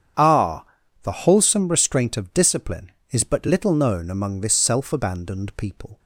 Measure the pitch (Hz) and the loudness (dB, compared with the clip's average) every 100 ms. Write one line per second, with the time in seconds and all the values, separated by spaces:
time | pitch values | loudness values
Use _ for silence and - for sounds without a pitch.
0 | _ - 156 151 90 78 - _ _ _ | _ 2 4 6 2 -4 -16 _ _ _
1 | - - - 208 - 208 180 165 - 139 | -8 0 4 6 4 0 0 0 0 0
2 | 120 - 95 - 175 107 - 82 92 _ | 0 -4 -4 0 0 0 -6 -10 -12 _
3 | _ 120 - 143 - 185 214 151 135 90 | _ -4 -2 -2 0 0 0 2 2 0
4 | 85 95 101 98 107 - - 123 - 147 | -4 -6 -4 -6 -2 0 0 0 -2 -4
5 | 101 90 87 95 104 - 104 - - 104 | -4 -6 -8 -8 -8 -8 -8 -10 -20 -20